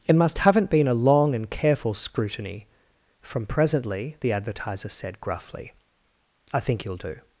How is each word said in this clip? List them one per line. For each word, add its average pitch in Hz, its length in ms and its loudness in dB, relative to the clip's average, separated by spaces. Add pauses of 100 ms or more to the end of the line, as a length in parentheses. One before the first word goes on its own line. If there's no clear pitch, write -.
It 160 100 6
must 165 240 4
haven't 196 300 4
been 151 180 4
a 127 60 2
long 139 400 4
and 110 160 -6
careful 139 440 0
scrutiny, 101 720 -6 (540)
from 117 240 -8
presently 139 760 0
the 120 120 -2
advertiser 101 580 -6
said - 320 -6
gruffly: - 520 -10 (800)
"I 143 60 -2
think 110 240 -4
you'll 92 140 -8
do." 85 240 -12 (200)